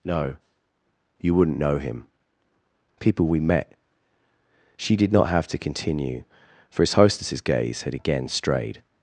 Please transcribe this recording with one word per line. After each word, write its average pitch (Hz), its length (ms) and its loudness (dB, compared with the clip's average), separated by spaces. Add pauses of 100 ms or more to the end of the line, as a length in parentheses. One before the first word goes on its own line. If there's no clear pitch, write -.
"No; 76 340 -4 (800)
you 87 160 0
wouldn't 82 240 4
know 73 180 0
him. 60 300 -8 (920)
People 92 280 2
we 80 120 2
met...." 80 340 0 (1040)
She - 180 0
did 101 160 2
not 104 180 4
have 85 180 0
to - 100 -6
continue, 69 680 -6 (460)
for - 120 -2
his 85 140 2
hostess's 98 480 2
gaze 60 420 -2
had 64 100 -6
again 65 360 -4
strayed. 60 520 -4 (220)